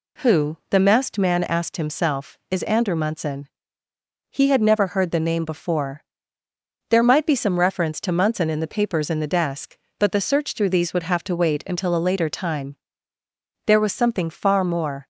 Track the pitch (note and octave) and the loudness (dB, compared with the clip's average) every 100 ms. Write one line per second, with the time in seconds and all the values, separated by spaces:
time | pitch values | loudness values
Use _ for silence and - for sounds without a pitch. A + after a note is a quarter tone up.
0 | _ - C4 E3+ D3 D#3+ _ F#3+ F#3+ A3+ | _ -2 2 4 2 -6 _ 2 4 2
1 | C4+ - F#3 F3 - E3+ E3+ - D3+ - | 0 -2 0 0 0 -2 -4 -6 -6 -2
2 | E3 C#3 - _ _ F3+ - A3 A3+ E3 | -2 -2 -8 _ _ -6 0 0 0 -2
3 | D#3 D#3 D3+ C#3 C#3 _ _ _ _ _ | -2 -4 -6 -6 -12 _ _ _ _ _
4 | _ _ _ - C#4 C4+ G#3+ G#3+ F#3+ G3 | _ _ _ 0 2 4 4 2 0 0
5 | F3+ E3 D#3+ E3 D#3+ D#3 - D#3+ C#3 C#3 | 0 0 0 -2 -4 -6 -2 -2 -2 -8
6 | _ _ _ _ _ _ _ _ _ A3+ | _ _ _ _ _ _ _ _ _ 4
7 | A#3+ C#4 D#4 C4+ G3+ F3+ F3+ - D#3+ D3+ | 6 4 4 0 0 2 0 0 -4 -2
8 | - F3 G3+ A3+ D#3+ D#3 D#3+ - G#3 E3 | -2 2 0 0 -2 -2 -4 -2 -2 -2
9 | D3+ D#3 D3+ F3 D3+ C#3 - _ _ _ | -2 -2 0 -2 -2 -6 -14 _ _ _
10 | G#3 G3+ - C#4+ D4 - G3+ F3 F3 F3+ | 0 0 0 -2 -2 -2 0 0 0 -4
11 | E3+ F3 - F3 E3+ D3+ - F3 F#3 E3+ | -2 -4 -2 0 0 0 -4 -4 -2 0
12 | F3 F#3+ D#3 - F3 D3+ C3+ C#3+ _ _ | 0 0 -2 -4 -6 -4 -6 -12 _ _
13 | _ _ _ _ _ _ - G#3+ G#3 - | _ _ _ _ _ _ 2 2 2 0
14 | A#3+ A3+ E3 - G3 G3 F3+ E3+ D#3 C3+ | 0 0 -4 -2 0 2 2 -2 -2 -4